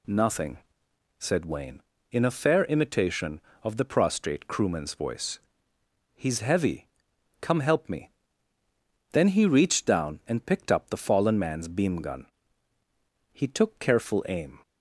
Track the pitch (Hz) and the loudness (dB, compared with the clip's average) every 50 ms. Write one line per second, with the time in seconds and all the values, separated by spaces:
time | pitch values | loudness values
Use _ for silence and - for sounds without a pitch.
0 | _ - 101 104 113 110 - - 80 71 62 - _ _ _ _ _ _ _ _ | _ -2 0 2 2 2 0 -2 -6 -6 -8 -14 _ _ _ _ _ _ _ _
1 | _ _ _ _ - - 101 87 82 82 78 71 69 64 65 - _ _ _ _ | _ _ _ _ -4 -2 -2 -2 -2 -4 -6 -6 -6 -10 -14 -18 _ _ _ _
2 | _ _ - 120 120 127 - - - 147 160 190 190 - 151 151 151 - - - | _ _ -2 0 0 0 -2 0 2 2 2 2 2 0 0 0 0 0 0 0
3 | 95 87 - - 90 78 76 - _ _ _ _ - 110 110 120 127 - - 127 | 0 0 -2 -4 -6 -6 -8 -10 _ _ _ _ -8 -6 -4 -4 -6 0 2 2
4 | 98 80 - - - 80 73 71 - - - - 107 92 85 80 73 73 - _ | 2 2 0 -4 -6 -6 -6 -6 -8 -8 -2 -2 -2 0 -2 -4 -6 -8 -8 _
5 | 76 65 58 - - - - - _ _ _ _ _ _ _ _ _ _ _ _ | -6 -6 -6 -8 -8 -10 -10 -12 _ _ _ _ _ _ _ _ _ _ _ _
6 | _ _ _ _ - 135 120 117 113 123 160 185 156 104 67 - _ _ _ _ | _ _ _ _ -4 -4 -4 -2 0 0 0 2 2 0 0 -2 _ _ _ _
7 | _ _ _ _ _ _ _ _ - - 165 156 131 151 160 - _ - 90 67 | _ _ _ _ _ _ _ _ -2 0 0 2 2 2 0 0 _ -8 -10 -10
8 | - _ _ _ _ _ _ _ _ _ _ _ _ _ _ _ _ _ _ _ | -10 _ _ _ _ _ _ _ _ _ _ _ _ _ _ _ _ _ _ _
9 | _ _ - 147 175 202 185 214 214 190 139 277 294 - - - - - 104 85 | _ _ 2 4 4 4 4 4 4 6 6 6 6 4 2 -2 2 2 2 2
10 | 76 76 78 - _ - 117 117 _ - 185 - _ - 90 - _ _ - - | 0 -4 -8 -12 _ -4 -4 -4 _ -2 -4 -4 _ 0 0 0 _ _ -8 -6
11 | - - 107 98 101 110 110 104 90 80 78 80 82 82 87 95 101 95 90 82 | 0 2 2 4 4 2 2 0 0 -2 -4 -6 -8 -6 -2 -2 0 0 -2 -4
12 | 73 73 65 65 - _ _ _ _ _ _ _ _ _ _ _ _ _ _ _ | -6 -8 -10 -10 -14 _ _ _ _ _ _ _ _ _ _ _ _ _ _ _
13 | _ _ _ _ _ _ _ - 143 127 _ - 220 214 _ _ - - 123 113 | _ _ _ _ _ _ _ -6 -6 -6 _ 0 0 0 _ _ 2 2 2 2
14 | - - 110 98 - - 95 87 78 67 71 - _ _ _ _ | 2 0 -4 -2 -2 -2 -6 -6 -8 -10 -16 -20 _ _ _ _